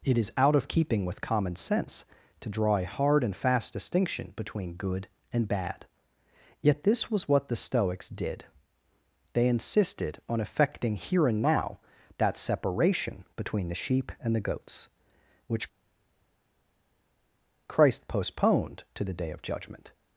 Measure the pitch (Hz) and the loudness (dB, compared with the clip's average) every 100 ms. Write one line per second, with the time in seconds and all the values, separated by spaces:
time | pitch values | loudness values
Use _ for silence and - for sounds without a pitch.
0 | - 117 110 - 139 147 - 165 160 107 | 2 2 2 2 4 4 2 0 2 0
1 | 90 - - 110 95 87 - 214 - - | -2 -6 -2 0 0 -2 -2 -2 0 -4
2 | - - _ _ 113 104 107 101 90 - | -4 -20 _ _ -6 0 2 2 0 0
3 | 143 147 117 95 131 127 - - - 180 | 2 4 2 0 0 0 -2 -6 -2 0
4 | 190 - 90 - 107 107 90 87 98 92 | 0 -4 -8 -8 -6 -6 -6 -4 -4 -4
5 | - _ _ 120 107 98 87 - - _ | -6 _ _ -2 0 -2 -4 -8 -16 _
6 | _ _ _ _ - _ 143 143 202 233 | _ _ _ _ -20 _ 2 2 2 0
7 | - 214 - 139 - 120 - 123 95 92 | 0 -2 2 2 2 -2 2 2 0 -2
8 | - 98 85 80 - _ _ _ _ _ | -6 -4 -4 -6 -12 _ _ _ _ _
9 | _ _ _ 120 123 120 - 214 190 - | _ _ _ 0 2 2 4 4 2 0
10 | 80 - - 113 107 - 143 - 117 104 | -4 -6 -4 -4 -2 0 0 0 -2 -2
11 | - 180 139 110 139 107 - - _ _ | 0 2 2 2 2 0 -2 -10 _ _
12 | _ - 107 - - 104 95 92 170 190 | _ 0 0 2 2 2 -2 2 2 2
13 | - - - - - 104 87 85 - 131 | -4 -10 -14 -10 -4 -2 -2 -4 0 -2
14 | 131 - 120 110 98 80 - - - _ | -2 -6 -2 0 -2 -4 -4 -8 -8 _
15 | _ _ _ _ _ - - _ _ _ | _ _ _ _ _ -4 -4 _ _ _
16 | _ _ _ _ _ _ _ _ _ _ | _ _ _ _ _ _ _ _ _ _
17 | _ _ _ _ _ _ - - 147 - | _ _ _ _ _ _ -6 4 4 4
18 | - 110 - - 220 160 85 87 - - | -4 -2 -2 0 2 2 -2 -12 -16 -6
19 | 95 87 82 78 - 78 - - - _ | -6 -4 -6 -6 -6 -8 -8 -16 -18 _
20 | _ | _